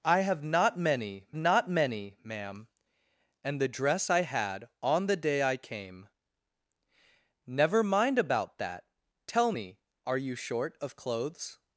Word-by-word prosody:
"I 170 +3 +5
have 190 -6 0
not 165 +3 +3
many 110 - -1
not 170 +3 +4
many, 115 - 0
ma'am, 105 0 -9 0.8
and 140 +1 -3
the 135 - +3
dress 140 +10 0
I 175 0 +5
had 105 - -3
on 185 +4 +2
the 200 0 +3
day 150 -5 +1
I 130 -1 +2
came" 100 -6 -12 1.4
"Never 150 - +4
mind 215 +6 +3
about 240 - +1
that. - - -7 0.4
Tell 235 0 +3
me, 100 - -7 0.3
are 130 +1 0
you 130 -2 -5
short 115 +6 -4
of 145 -2 -8
clothes? 125 +6 -5
140 Hz, 145 wpm, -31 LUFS, 115-175 Hz, 1.4 s, I